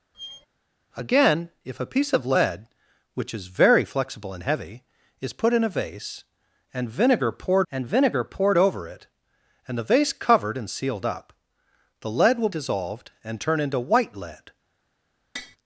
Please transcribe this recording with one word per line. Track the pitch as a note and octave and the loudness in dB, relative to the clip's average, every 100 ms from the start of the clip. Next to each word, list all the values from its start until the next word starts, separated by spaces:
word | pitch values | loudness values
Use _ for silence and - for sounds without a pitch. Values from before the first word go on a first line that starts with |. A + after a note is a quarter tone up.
| _ _ - C6+ _ _ _ _ _ - | _ _ -16 -16 _ _ _ _ _ -12
Again, | A#2 C4 B3 D#3 E3+ _ | -2 2 4 2 -4 _
if | C3 - | -14 -8
a | B2+ | -4
piece | C4 C#4+ | -2 0
of | D3+ B2 | -2 2
lead, | F3+ A#2 F2 A2+ _ _ _ _ | 2 2 -2 -14 _ _ _ _
which | - - | -6 -6
is | A2 F#2 | -6 -8
very | F#2 G3 A3 G#2 | 2 6 6 2
flexible | C#3 B2+ - G2 | -2 -4 -6 -10
and | F#2 | -6
heavy, | G2+ D3 E2 A#2 _ _ _ _ | -4 -4 -4 -14 _ _ _ _
is | C3 | -10
put | - A3+ | 0 2
in | A#3+ | 2
a | A3+ | 0
vase | D#3 F2 F#2 - - _ _ _ _ _ | -2 -4 -8 -12 -14 _ _ _ _ _
and | B2+ A#2+ | -6 -4
vinegar | A#2 B3+ D#3+ B2 | 2 2 4 2
poured | - - F#3+ - | -2 0 2 2
and | C3+ | -4
vinegar | A#2+ A3 C#4 C#3 | 0 2 2 2
poured | A#2 - G3 F3 | -4 0 2 6
over | F#3+ A2+ E2+ | 4 2 -10
it, | F#2 - _ _ _ _ _ - | -14 -20 _ _ _ _ _ -6
and | A#2+ | -6
the | |
vase | A2 C4 D4 | 2 2 2
covered | - - A#3 G#2 A#2+ | -2 4 4 4 -4
and | G#2+ | -8
sealed | - C3+ G#2+ | -6 -4 -2
up, | - E2 _ _ _ _ _ _ _ _ | -4 -4 _ _ _ _ _ _ _ _
the | A2+ | -6
lead | A2+ G3+ A#3+ | 2 2 2
will | A3 | -2
dissolved | E3+ C3 G2+ F2+ A2 - _ | -4 -4 -4 -4 -8 -12 _
and | A2 A2+ | -10 -6
turn | - D#3 | -2 0
into | D3 C3 | 0 -2
white | C3 A3+ - G2+ | 2 2 2 -8
lead. | E2+ D2+ - _ _ _ _ _ _ _ _ - - _ | -12 -14 -20 _ _ _ _ _ _ _ _ -14 -14 _